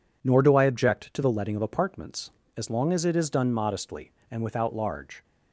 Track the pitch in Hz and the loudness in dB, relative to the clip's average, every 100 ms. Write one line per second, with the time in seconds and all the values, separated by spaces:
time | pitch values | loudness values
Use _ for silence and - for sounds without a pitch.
0 | _ _ 131 127 143 139 135 120 123 104 | _ _ 4 6 6 6 4 4 2 0
1 | - - 139 107 101 104 107 - 185 - | -6 -2 0 0 -4 -4 -4 -2 -4 -6
2 | - - - _ _ - 110 113 147 180 | -12 -12 -14 _ _ -12 -6 -2 0 0
3 | 175 170 151 143 123 117 107 98 - 78 | 0 -2 -2 0 0 0 -2 -4 -8 -12
4 | - _ _ 113 110 117 113 110 107 73 | -14 _ _ -6 -6 -2 -4 -2 -4 -6
5 | - - _ _ _ | -12 -20 _ _ _